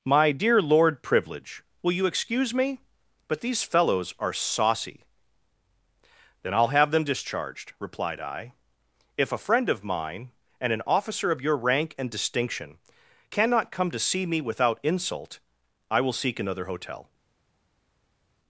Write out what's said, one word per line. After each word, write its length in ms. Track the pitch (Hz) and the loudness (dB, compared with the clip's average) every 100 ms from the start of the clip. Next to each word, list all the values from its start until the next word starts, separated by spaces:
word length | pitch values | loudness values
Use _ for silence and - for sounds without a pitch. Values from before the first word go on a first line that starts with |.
"My 260 | 131 147 156 | 4 4 4
dear 320 | 139 220 233 | 2 4 4
Lord 400 | 156 156 165 147 | 6 6 6 2
Privilege, 580 | - 117 80 76 - - _ _ | 2 2 2 -10 -12 -18 _ _
will 80 | 175 | -2
you 160 | 180 190 | 0 0
excuse 480 | - - 240 247 | -2 -4 -2 -2
me? 260 | 247 269 269 _ _ _ _ _ | 0 -2 -4 _ _ _ _ _
but 140 | 151 | -4
these 200 | 240 240 | -2 -4
fellows 520 | - 170 156 95 90 - | 0 2 4 2 -2 -4
are 140 | 101 | -4
saucy." 720 | - - - 110 113 - - _ _ _ _ _ _ _ _ _ _ _ _ _ _ | -2 -4 2 2 2 -4 -14 _ _ _ _ _ _ _ _ _ _ _ _ _ _
"Then 120 | 95 | -2
I'll 200 | 101 117 | 2 4
have 160 | 143 147 | 6 6
them 140 | 160 | 4
discharged," 720 | 147 131 - 92 71 62 - _ | 0 -4 -4 -6 -6 -10 -16 _
replied 400 | 98 - 87 78 | -10 -4 -6 -4
I. 340 | 73 73 120 _ _ _ _ _ _ - | -8 -8 -12 _ _ _ _ _ _ -4
"If 140 | 135 | -2
a 120 | 117 | -2
friend 240 | - 240 220 | 0 2 2
of 160 | 113 | -2
mine, 460 | 101 87 78 90 127 _ _ _ | -2 -4 -4 -8 -14 _ _ _
and 120 | 123 | -2
an 120 | 110 - | -2 0
officer 460 | 175 226 - 190 | 0 0 -4 -2
of 100 | 151 | -2
your 140 | 139 143 | 0 0
rank 400 | 120 135 160 - | 2 0 -2 -6
and 140 | 123 | -6
distinction, 680 | - - 127 120 - 76 78 _ _ _ _ _ | -4 -4 -2 -2 -6 -10 -16 _ _ _ _ _
cannot 420 | - 226 240 - | 0 2 2 0
come 180 | - 180 | -2 -2
to 100 | 117 | 0
see 240 | - 185 | -2 -2
me 160 | 180 165 | -2 -2
without 400 | 127 110 123 110 | -4 2 2 2
insult, 560 | 147 180 - 71 78 - _ _ _ _ _ | -2 -2 -2 -6 -8 -18 _ _ _ _ _
I 100 | 113 | 0
will 120 | 131 | 0
seek 260 | 120 131 117 | -2 -4 -2
another 280 | 98 92 90 | -4 -4 -6
hotel." 440 | 90 - - - _ _ _ _ _ _ _ _ _ _ _ _ _ | -8 -8 -14 -14 _ _ _ _ _ _ _ _ _ _ _ _ _